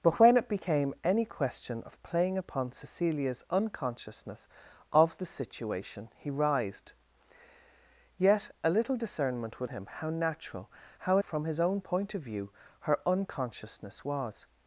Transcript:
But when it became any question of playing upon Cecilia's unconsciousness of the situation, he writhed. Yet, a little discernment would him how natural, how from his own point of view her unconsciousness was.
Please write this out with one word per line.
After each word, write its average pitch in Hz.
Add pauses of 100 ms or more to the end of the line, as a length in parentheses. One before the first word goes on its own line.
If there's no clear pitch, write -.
But 165
when 240
it 240
became 147
any 214
question -
of -
playing 180
upon 131
Cecilia's 143
unconsciousness 131 (440)
of 165
the 180
situation, 107
he -
writhed. 139 (1200)
Yet, 202 (140)
a 160
little 226
discernment 127
would 123
him 107
how -
natural, 160 (280)
how 190
from 156
his 160
own 190
point 196
of 170
view 104 (300)
her -
unconsciousness 139
was. 139 (200)